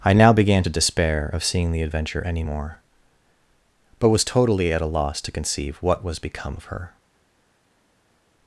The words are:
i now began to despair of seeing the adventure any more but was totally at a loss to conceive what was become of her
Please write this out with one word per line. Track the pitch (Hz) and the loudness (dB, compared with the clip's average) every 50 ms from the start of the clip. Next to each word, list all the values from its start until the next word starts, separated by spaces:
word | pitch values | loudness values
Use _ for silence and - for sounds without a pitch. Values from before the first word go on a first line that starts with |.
| - | 4
i | - 98 | 4 6
now | 107 110 113 113 | 8 8 8 8
began | 107 101 101 101 95 | 6 4 4 4 4
to | 87 85 | 2 0
despair | 78 82 - - - - 85 80 78 76 73 80 | -2 -2 -2 -2 0 0 0 0 0 -2 -4 -4
of | - 82 | -6 -6
seeing | - - - 92 87 85 | -6 -4 -2 -2 -2 -2
the | 82 80 | -2 -2
adventure | 80 76 78 78 78 - - 73 | -4 -4 -4 -6 -6 -4 -6 -6
any | 71 85 82 82 | -6 -4 -4 -4
more | 82 78 73 76 73 76 78 - _ _ _ _ _ _ _ _ _ _ _ _ _ _ _ _ _ _ _ _ _ _ _ _ | -4 -4 -6 -6 -8 -10 -12 -16 _ _ _ _ _ _ _ _ _ _ _ _ _ _ _ _ _ _ _ _ _ _ _ _
but | 120 113 | 2 2
was | 110 107 - | 4 2 0
totally | - - 123 123 117 104 95 90 85 | 0 2 2 2 4 2 2 2 0
at | 82 82 | 0 0
a | 80 | -2
loss | 78 78 80 73 73 76 - | -2 -2 -2 -2 -2 -4 -8
to | - - | -12 -10
conceive | - - 73 - - - 71 69 76 - | -8 -8 -6 -6 -6 -6 -8 -8 -8 -4
what | - 90 87 - - | -2 -2 -2 0 -4
was | 87 80 | -10 -10
become | - - 82 - - - 69 71 | -8 -10 -12 -12 -10 -12 -10 -12
of | 82 - | -12 -12
her | - - - 90 87 _ _ _ _ _ _ _ _ _ _ _ _ _ _ _ _ _ _ _ _ _ _ _ _ _ _ _ _ _ _ _ | -14 -12 -12 -12 -14 _ _ _ _ _ _ _ _ _ _ _ _ _ _ _ _ _ _ _ _ _ _ _ _ _ _ _ _ _ _ _